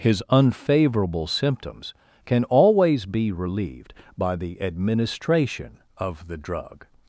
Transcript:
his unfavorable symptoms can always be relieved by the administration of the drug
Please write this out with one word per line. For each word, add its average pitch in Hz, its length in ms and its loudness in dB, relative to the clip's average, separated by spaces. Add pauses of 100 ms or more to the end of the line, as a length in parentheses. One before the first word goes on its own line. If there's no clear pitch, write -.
his 104 300 2
unfavorable 120 960 2
symptoms - 640 -4 (300)
can 120 220 2
always 165 580 4
be 107 280 -2
relieved 87 600 -6 (240)
by 92 200 -2
the 87 240 -8
administration 113 1160 -2 (180)
of 82 300 -8
the 82 100 -8
drug - 480 -10 (220)